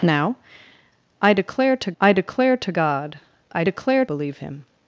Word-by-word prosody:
Now, 175 Hz, -, +2 dB, 0.8 s
I 205 Hz, +1 st, +7 dB
declare 260 Hz, +7 st, +1 dB
to 195 Hz, -, -6 dB
I 200 Hz, +1 st, +7 dB
declare 255 Hz, +7 st, +1 dB
to 190 Hz, -, -6 dB
God 150 Hz, -3 st, -2 dB, 0.3 s
I 170 Hz, -, -1 dB
declare 260 Hz, +9 st, +1 dB
believe 145 Hz, -1 st, -6 dB
him." 140 Hz, 0 st, -14 dB
190 Hz, 150 wpm, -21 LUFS, 145-240 Hz, 0.8 s, I